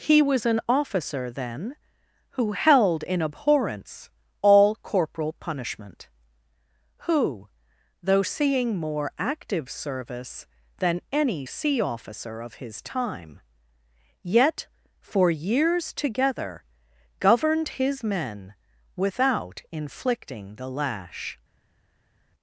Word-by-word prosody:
He 305 0 +7
was 275 -5 +3
an 225 -1 +3
officer, 190 - 0
then, 130 - -6 0.6
who 230 -5 -1
held 205 - +5
in 180 -1 -1
abhorrence 190 - 0 0.3
all 200 +1 +9
corporal 160 -7 -2
punishment; 125 - -8 1.0
who, 145 - 0 0.5
though 195 +2 +4
seeing 255 -3 +1
more 150 -3 -3
active 195 - -3
service 125 -3 -7 0.3
than 175 0 +1
any 255 - 0
sea 285 - 0
officer 115 - -6
of 120 +2 -11
his 110 -3 -9
time, 195 - -5 0.8
yet, 240 - +3 0.3
for 185 -4 +3
years 295 - +1
together, 255 - -1 0.6
governed 310 +3 +3
his 270 -1 0
men 120 - -4 0.4
without 200 - 0
inflicting 150 - -5
the 130 0 -8
lash. 130 - -5
185 Hz, 95 wpm, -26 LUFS, -, 1.0 s, all